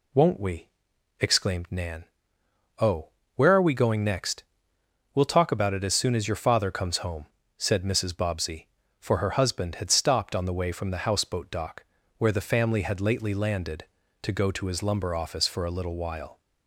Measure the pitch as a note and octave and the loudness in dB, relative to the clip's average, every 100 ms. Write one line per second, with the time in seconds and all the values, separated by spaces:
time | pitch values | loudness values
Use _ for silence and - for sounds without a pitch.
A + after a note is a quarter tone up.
0 | _ C3 E3+ - G2 E2+ - _ _ _ | _ 4 4 4 -4 -4 -12 _ _ _
1 | _ _ - - G#2 F2+ F2 F#2 F2 E2 | _ _ 0 2 0 -4 -4 -6 -6 -8
2 | - _ _ _ _ _ _ - A2+ E2 | -14 _ _ _ _ _ _ 0 2 2
3 | - _ _ - D3 F#3+ F3 B2+ A#2+ G#2+ | -6 _ _ 4 6 6 4 4 2 2
4 | G#2 F2+ - - _ _ _ _ _ _ | 0 -2 -4 -10 _ _ _ _ _ _
5 | _ C#3 C#3+ E3+ E3 A2+ G2+ G2 F#2+ - | _ 0 4 4 4 2 0 0 0 0
6 | B2+ A#2 G#2 G#2 B2 A#2 G2 - F#2 E2 | 0 0 -2 0 2 2 2 -4 -4 -4
7 | F2+ D#2+ D2+ _ _ _ - G2+ F#2+ F#2 | -6 -8 -14 _ _ _ 0 0 2 -2
8 | F#2 E2+ F2 E2 - D#2+ _ _ _ _ | -2 -4 -4 -2 -6 -8 _ _ _ _
9 | - G2 G2+ - C3 - F2 - F2+ - | 0 0 2 2 0 0 -6 -6 0 2
10 | - B2 G2 G2 F2+ F2+ F2+ E2+ G2 F2+ | 4 0 0 -4 -2 -2 -2 -4 -4 -4
11 | A#2 G2+ - F2+ C#2+ F2+ D#2+ - _ _ | 0 -2 -2 -6 -6 -8 -8 -12 _ _
12 | _ _ A2+ G#2 - A#2+ A2+ A2 E2+ F#2+ | _ _ 0 0 0 2 2 0 -2 -2
13 | G2+ A#2+ A2 G2 G#2 G2+ E2 D#2 - _ | 0 0 -2 -2 0 -2 -4 -8 -12 _
14 | _ _ - G2 G2 - F#2+ F2 G2+ G#2 | _ _ -6 0 0 0 -4 -2 -2 -2
15 | F2+ E2 E2 E2 - - F2 F2+ F2 F2 | -2 -4 -4 -2 -2 -2 -4 -4 -4 -6
16 | E2+ D#2+ C2+ - _ _ | -6 -6 -10 -16 _ _